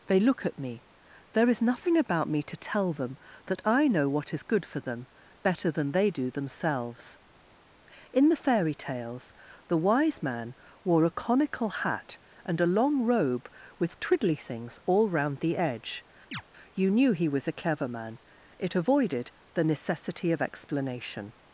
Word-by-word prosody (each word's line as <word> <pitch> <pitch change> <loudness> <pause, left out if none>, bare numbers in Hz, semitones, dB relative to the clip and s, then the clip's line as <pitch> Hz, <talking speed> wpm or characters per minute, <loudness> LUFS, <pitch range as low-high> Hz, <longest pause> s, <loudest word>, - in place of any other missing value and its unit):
They 190 -1 +5
look 250 +5 +3
at - - -3
me. 125 -3 -8 0.5
There 225 +2 +5
is 240 -2 +2
nothing 250 +9 +3
about 175 - +2
me 150 -1 0
to 170 - -7
tell 195 +1 -1
them 130 -2 -6 0.3
that 190 0 -3
I 250 +8 +5
know 150 - +3
what 150 +2 -2
is 155 - -4
good 210 -7 0
for 145 - -7
them 125 -2 -7 0.4
better 180 -3 +2
than 150 -2 -2
they 200 +5 +3
do 130 -7 -3
themselves. 135 -3 -4 1.0
In 270 +4 +7
the 335 - +5
fairy 225 - +2
tales 125 -3 -6 0.3
the 170 - +2
wise 235 - +3
man 120 -3 -5 0.3
wore 170 -4 +5
a 165 - +3
conical 245 - 0
hat - - -3 0.3
and 175 -3 -2
a 175 0 +4
long 260 +5 +3
robe 150 - +1 0.3
with 170 0 -2
twiddly 205 - +2
things 120 -1 -7
all 210 +4 +4
round 145 -5 -1
the 165 +1 0
edge. 155 - -2 0.7
You 190 0 +2
knew 245 +5 +5
he 170 -4 +1
was 140 +2 -1
a 160 - -4
clever 150 -4 -1
man. 115 -1 -9 0.4
It 185 -2 -2
avoided 185 - +2 0.2
the 170 - +2
necessity 165 +2 -1
of 160 -4 -1
explanation. 125 -8 -5
165 Hz, 165 wpm, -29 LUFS, 140-215 Hz, 1.0 s, In